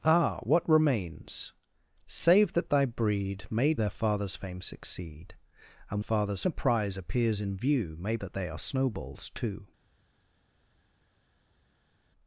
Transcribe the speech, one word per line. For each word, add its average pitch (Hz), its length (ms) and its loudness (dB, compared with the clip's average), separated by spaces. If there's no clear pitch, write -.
Ah! 156 380 2
what 151 260 2
remains? 127 840 2
Save 196 460 4
that - 180 0
thy 139 140 4
breed 104 640 0
May 135 240 2
their 107 140 0
father's 101 440 0
fame 92 260 -6
succeed; - 760 -6
And 104 140 -2
father's 104 440 0
the 180 80 2
prize 107 460 0
appears 113 420 0
in 98 160 -2
view, 101 440 0
May 107 220 -2
that 92 140 -8
they 92 140 -2
are 80 100 -6
Snowballs 104 680 -2
too." 101 380 -6